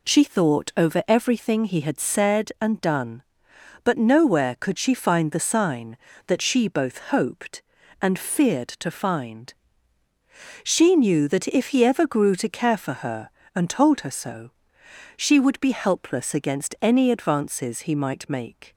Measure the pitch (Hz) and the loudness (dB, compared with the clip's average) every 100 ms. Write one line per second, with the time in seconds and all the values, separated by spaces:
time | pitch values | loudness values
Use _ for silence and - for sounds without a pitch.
0 | - 294 294 - 160 147 - - 165 175 | 2 2 4 2 2 2 -2 0 2 0
1 | - 233 247 233 - 220 220 175 147 - | 2 2 2 -2 0 -2 0 -2 -4 -6
2 | - - 202 208 208 - 220 220 170 147 | -4 0 2 0 -4 -4 -4 -2 -2 -2
3 | 117 113 _ _ _ - - - - 233 | -4 -12 _ _ _ -20 -20 -4 -2 2
4 | 226 294 311 160 127 120 - 185 - 247 | 4 4 4 2 0 -4 -6 -4 -2 0
5 | - 170 160 160 - 226 190 123 113 110 | 0 0 0 -2 -2 -2 -2 -4 -10 -18
6 | _ - - 180 - 254 214 151 131 - | _ -20 -4 -2 0 0 0 -2 -4 -6
7 | - 269 131 - - - _ _ _ _ | -4 -2 -2 -6 -18 -20 _ _ _ _
8 | 190 185 - - 269 143 120 - 170 - | -2 -2 -4 0 0 0 -6 -8 -10 -4
9 | 196 165 120 110 123 _ _ _ _ _ | -2 -2 -6 -14 -20 _ _ _ _ _
10 | _ _ _ - - - - - 339 359 | _ _ _ -20 -20 -14 -6 4 6 6
11 | 214 165 147 190 - 277 - 262 233 269 | 4 2 2 0 0 -2 0 2 4 4
12 | 320 220 202 185 220 - 240 214 - 131 | 0 2 2 2 -4 -2 0 0 -4 -8
13 | 127 110 110 _ _ 185 175 - 302 285 | -6 -8 -10 _ _ -4 -4 2 4 4
14 | 139 - 127 113 113 _ _ _ - - | -4 -10 -10 -12 -16 _ _ _ -20 -20
15 | - - - 294 262 - 269 - 202 180 | -20 -8 4 6 6 2 -2 0 0 -2
16 | - 127 - 151 147 139 - - 208 247 | -2 -6 -2 -4 -2 -4 -6 -2 2 4
17 | 254 233 - 147 - - 127 117 - 147 | 2 0 0 -2 -4 -8 -8 -8 -4 -2
18 | 139 135 - 131 117 _ - | -2 -6 -6 -8 -8 _ -20